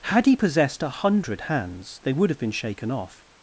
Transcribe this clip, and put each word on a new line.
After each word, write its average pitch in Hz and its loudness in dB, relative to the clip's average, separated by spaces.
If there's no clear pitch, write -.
Had 226 2
he 269 8
possessed 160 2
a 147 -2
hundred 202 0
hands, 92 -6
they 135 0
would 175 2
have - -4
been 110 -2
shaken 110 -6
off. 107 -8